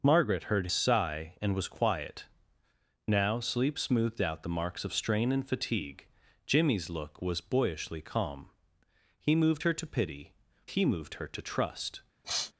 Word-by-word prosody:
Margaret 155 +4 +5
heard 100 -4 +1
sigh 85 -8 +2
and 100 -2 +1
was 95 - -1
quiet. - - -1 0.8
Now 105 +2 +3
sleep 125 +5 0
smoothed 115 -2 +1
out 80 0 -1
the 85 0 -3
marks 85 +1 -3
of - - -5
strain 115 +3 +2
and 135 0 0
fatigue, 115 - -3 0.4
Jimmy's 130 - +3
look 75 -2 -7
was 90 -2 -1
boyishly 80 -10 -1
calm. 70 -2 -4 0.7
He 150 - +3
moved 160 0 +4
her 170 - +4
to 165 0 -5
pity, 80 - -4 0.3
he - - +1
moved - - -1
her - - -7
to - - -8
trust. - - -3
105 Hz, 150 wpm, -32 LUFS, 85-130 Hz, 0.8 s, Margaret